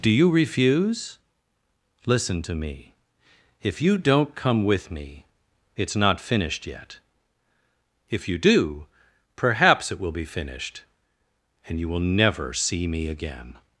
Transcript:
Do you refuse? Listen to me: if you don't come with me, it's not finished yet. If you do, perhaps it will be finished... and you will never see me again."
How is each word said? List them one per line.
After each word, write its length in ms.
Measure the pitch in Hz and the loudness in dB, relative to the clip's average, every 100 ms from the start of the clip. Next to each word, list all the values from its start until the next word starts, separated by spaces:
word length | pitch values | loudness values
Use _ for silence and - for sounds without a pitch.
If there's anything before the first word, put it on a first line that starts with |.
Do 80 | 113 | 4
you 220 | 110 175 | 4 4
refuse? 880 | 165 143 - 127 147 202 226 - - _ _ _ _ _ _ _ _ - | 4 0 2 2 4 0 -4 -10 -18 _ _ _ _ _ _ _ _ 0
Listen 340 | 120 - 87 | 0 0 -4
to 140 | 78 | -4
me: 400 | 80 78 69 - _ _ _ _ _ _ _ | -6 -6 -10 -18 _ _ _ _ _ _ _
if 220 | 104 - | -6 0
you 160 | 160 202 | 2 2
don't 340 | 143 139 147 | 4 4 2
come 320 | - 131 113 | -2 0 2
with 240 | 101 98 - | 2 0 -2
me, 380 | 80 71 71 _ _ _ _ _ | -12 -12 -18 _ _ _ _ _
it's 200 | - 95 | -8 -4
not 240 | 107 101 90 | 2 2 2
finished 460 | - 113 80 - | -2 -2 -2 -6
yet. 320 | - 67 - - _ _ _ _ _ _ _ _ _ _ _ | -10 -14 -18 -20 _ _ _ _ _ _ _ _ _ _ _
If 180 | 107 - | -6 -4
you 120 | 87 | 2
do, 480 | 185 220 82 73 76 _ _ _ _ | 4 4 2 -6 -16 _ _ _ _
perhaps 560 | - 127 110 180 151 - | -2 0 4 4 4 0
it 80 | 101 | -6
will 120 | 90 | -6
be 140 | 82 | -6
finished... 600 | 80 - 69 65 - - _ _ _ _ _ _ _ _ - | -8 -8 -8 -10 -12 -14 _ _ _ _ _ _ _ _ -8
and 120 | 82 | -6
you 80 | 82 | -2
will 120 | 87 | -2
never 520 | 90 95 110 90 67 | 0 4 2 2 -8
see 360 | - - 90 87 | -4 -4 -2 -4
me 200 | 82 80 | -4 -6
again." 520 | 78 80 65 60 60 _ _ | -6 -10 -10 -18 -20 _ _